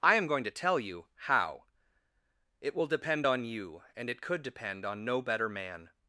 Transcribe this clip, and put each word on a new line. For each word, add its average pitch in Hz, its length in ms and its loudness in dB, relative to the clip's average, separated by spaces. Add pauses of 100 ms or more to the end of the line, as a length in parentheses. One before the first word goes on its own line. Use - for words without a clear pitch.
"I 185 120 8
am 208 100 2
going 147 200 2
to 104 60 -4
tell 175 280 0
you 92 340 -8
how. 87 520 2 (920)
It - 140 -4
will 165 140 0
depend 151 400 0
on 127 180 4
you, 98 400 -8 (100)
and 120 140 -6
it 120 140 -8
could 175 200 -4
depend 104 440 -8
on 104 180 -6
no 123 160 0
better 113 300 0
man. 92 400 -10 (200)